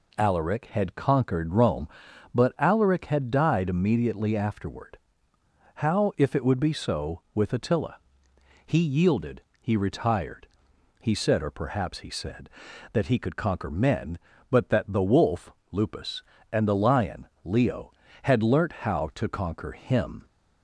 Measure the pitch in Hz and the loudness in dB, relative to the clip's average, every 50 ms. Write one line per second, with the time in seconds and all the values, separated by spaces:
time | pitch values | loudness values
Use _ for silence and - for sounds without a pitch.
0 | _ _ _ - 107 104 92 85 80 82 101 - - - - 104 98 85 _ - | _ _ _ 2 2 2 2 2 0 -2 -4 -4 -6 -6 -2 -2 -2 -2 _ -4
1 | - - 139 135 123 - 90 82 82 82 87 107 123 110 76 - 73 - - - | 0 2 2 2 2 0 -2 -2 -2 0 2 4 4 4 2 -2 -8 -10 -12 -20
2 | - - - - - - - 120 123 127 - - 143 165 208 226 214 190 185 170 | -20 -20 -20 -20 -20 -4 2 2 2 2 2 0 2 2 4 4 2 2 2 0
3 | - - 147 147 135 120 117 135 156 165 131 95 92 92 90 90 92 104 117 117 | -2 -2 -2 -2 0 0 0 2 2 2 2 2 0 0 0 0 2 2 2 2
4 | 120 113 104 98 107 107 110 104 101 107 - - - 85 - - - - - - | 2 0 0 0 -2 0 0 0 -2 -4 -4 -6 -12 -12 -12 -12 -18 -18 -20 -20
5 | _ _ _ _ _ _ _ _ _ _ _ _ _ _ _ - 147 151 175 202 | _ _ _ _ _ _ _ _ _ _ _ _ _ _ _ -4 -2 0 2 2
6 | 208 202 - - 143 131 - 143 110 127 131 127 135 156 151 - - - 90 76 | 0 0 2 2 0 2 2 0 2 2 2 2 0 -2 -2 -2 -4 -4 -4 -2
7 | 76 76 85 - _ _ _ 107 104 - - 120 - - 170 160 135 - - - | -2 -6 -6 -8 _ _ _ 0 0 0 0 -6 0 0 0 0 0 -6 -12 -18
8 | _ _ _ _ _ _ _ _ _ _ _ _ _ - - 165 175 151 131 151 | _ _ _ _ _ _ _ _ _ _ _ _ _ 0 0 2 2 2 2 4
9 | 180 185 147 98 76 71 69 - _ _ _ _ _ - 113 104 98 98 - - | 4 4 2 2 -4 -8 -12 -14 _ _ _ _ _ 0 0 2 0 -2 -4 -2
10 | - 120 113 98 80 - - - - _ _ _ _ _ _ _ _ _ _ _ | 0 0 0 0 -2 -6 -12 -18 -20 _ _ _ _ _ _ _ _ _ _ _
11 | - 117 104 - - 165 127 87 76 73 - - 82 73 - 104 92 - - - | -2 -2 -2 0 2 2 2 2 0 -6 -6 -8 -10 -6 -4 -4 -4 -4 -8 -12
12 | - 87 - - - 78 - - - - - - - - - - - - - 113 | -14 -12 -12 -10 -10 -10 -12 -12 -18 -20 -20 -20 -20 -20 -20 -20 -20 -2 -2 -2
13 | 98 - 127 110 - 92 - - - 104 92 - - 73 73 87 120 143 120 65 | 0 2 0 0 0 -6 -8 -4 -2 -2 -2 -2 -6 -6 -2 0 2 2 2 0
14 | - - 85 - _ _ _ - _ _ - 123 98 _ - 107 - 104 98 107 | -4 -8 -10 -10 _ _ _ -20 _ _ 2 2 2 _ 0 0 0 0 0 0
15 | 95 95 120 165 160 - 87 - - - _ _ _ _ - 95 107 - - - | 2 4 4 4 4 4 0 -6 -10 -20 _ _ _ _ -2 -2 -2 -2 -4 -12
16 | - - - - _ _ _ _ _ _ - 107 107 104 101 98 101 117 139 131 | -12 -12 -14 -14 _ _ _ _ _ _ 0 0 2 2 2 4 4 4 4 4
17 | 104 - - - - _ _ _ _ 82 98 120 123 98 - - - - _ _ | 0 -2 -6 -14 -18 _ _ _ _ 0 2 2 2 2 0 -4 -14 -16 _ _
18 | _ - - - - - 131 113 113 113 131 151 170 156 - - - 113 92 76 | _ -20 -20 -6 0 2 2 2 4 4 4 4 2 0 -4 -6 -4 -2 0 0
19 | 78 78 - - 110 98 - - 95 82 78 - - 76 78 - - - 127 117 | -2 -4 -4 -6 -6 -6 -4 -4 -6 -6 -6 -8 -10 -12 -12 -12 -4 -2 0 0
20 | - - - - - _ _ _ _ _ _ _ | 0 -2 -10 -16 -18 _ _ _ _ _ _ _